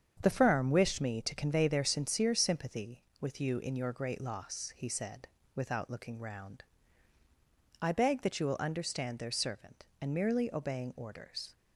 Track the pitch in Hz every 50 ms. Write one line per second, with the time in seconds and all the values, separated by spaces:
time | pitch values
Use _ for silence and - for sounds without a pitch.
0 | _ _ _ - - 196 - - 269 233 160 135 131 131 143 180 190 - - -
1 | 143 123 113 113 - - - - - 147 143 160 160 151 151 143 139 - - 147
2 | 143 - - - 220 226 233 - - - 175 - - 123 - 120 101 113 120 -
3 | _ _ _ _ 143 139 - - 143 131 123 120 - - 135 127 127 123 120 -
4 | 139 127 120 - 131 127 113 113 107 - - - - - - - 131 120 - -
5 | 110 98 107 123 - - _ _ _ _ _ 131 127 - 127 117 - - 123 117
6 | - - 117 113 117 110 104 98 98 98 101 - - _ _ _ _ _ _ _
7 | _ _ _ _ _ _ _ _ _ _ _ _ _ _ - _ - 165 170 -
8 | 240 269 285 254 - 190 - - 160 139 135 - - 156 160 170 170 - - -
9 | 131 123 120 117 120 117 117 - - 127 101 - - - - _ - _ _ _
10 | 139 139 143 165 196 226 233 247 240 - - 147 139 143 131 127 123 127 - -
11 | 123 110 110 - - - - - - - - _ _ _ _